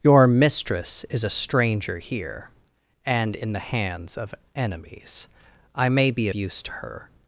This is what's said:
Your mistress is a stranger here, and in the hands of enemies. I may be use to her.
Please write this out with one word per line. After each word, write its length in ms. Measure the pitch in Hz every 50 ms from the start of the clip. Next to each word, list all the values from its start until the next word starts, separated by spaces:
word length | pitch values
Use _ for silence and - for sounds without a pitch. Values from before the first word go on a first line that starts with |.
| -
Your 220 | 147 143 139 131
mistress 800 | 123 120 123 143 147 - - - - 107 87 87 - - - - -
is 120 | - 120 110
a 60 | 101
stranger 680 | - - - - - 127 120 113 110 104 98 - 95 87
here, 500 | - - 131 110 85 69 53 - - - _ _ _ _ _ _ _ _ _ _ _
and 300 | 135 127 117 110 110 101
in 160 | - 120 110
the 80 | 104 98
hands 580 | - - - 117 101 92 87 85 85 - -
of 160 | - 113 - - _ _ _ _
enemies. 720 | 139 127 107 90 80 82 - - - - - - - - _ _ _ _ - _ _ _ _ _
I 140 | 135 127 127
may 200 | 127 135 135 135
be 200 | 120 120 110 101 107
use 300 | 104 98 92 - - -
to 80 | -
her. 380 | - - - 57 - - - _ _ _ _